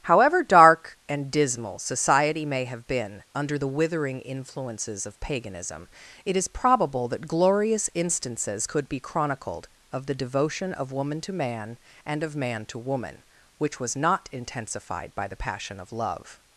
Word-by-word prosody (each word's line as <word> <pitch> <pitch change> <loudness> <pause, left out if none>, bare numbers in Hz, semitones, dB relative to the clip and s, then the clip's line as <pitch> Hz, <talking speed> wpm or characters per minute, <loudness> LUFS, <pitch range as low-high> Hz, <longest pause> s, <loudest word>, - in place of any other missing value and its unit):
However 285 - +7
dark 165 - +9
and 145 -1 -4
dismal 130 -5 0
society 150 +4 +3
may 135 -4 -2
have 125 -1 -11
been 105 -7 -4
under 145 +1 -2
the 140 - -2
withering 150 -2 -1
influences 125 -6 -7
of 105 +1 -14
Paganism, 105 - -8 0.4
it 190 - -1
is 190 -1 +2
probable 150 - +2
that 160 - -7
glorious 200 +6 +3
instances 130 - -1
could 150 -4 -2
be 140 -2 -6
chronicled 150 -3 -4 0.2
of 130 +1 -7
the 145 - -2
devotion 140 +8 -2
of 135 -6 -6
woman 140 +3 -4
to 200 - -7
man 120 - -5 0.3
and 150 +1 -4
of 155 -2 -5
man 120 -6 -4
to 125 - -11
woman, 130 0 -6 0.3
which 150 -2 -3
was 120 -1 -2
not 165 +6 +1
intensified 120 -3 -8
by - - -4
the - - -12
passion - - -7
of - - -16
love. - - -6
140 Hz, 160 wpm, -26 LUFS, 125-160 Hz, 0.4 s, dark